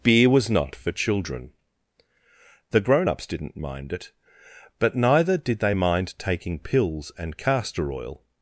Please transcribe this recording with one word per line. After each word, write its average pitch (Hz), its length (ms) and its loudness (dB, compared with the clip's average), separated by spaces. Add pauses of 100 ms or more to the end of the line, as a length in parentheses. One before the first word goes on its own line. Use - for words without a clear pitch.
Beer 120 260 6
was 123 200 2
not 82 260 0
for - 160 -6
children. 85 600 -4 (1200)
The 110 100 4
grown 131 280 2
ups - 180 -4
didn't 78 320 -8
mind 69 340 -10
it; - 200 -10 (640)
but - 180 0
neither 151 420 4
did 123 220 -2
they 101 140 2
mind 90 460 0
taking 87 420 -4
pills 82 580 -2
and 82 200 -8
castor 107 540 -2
oil. 64 300 -10 (200)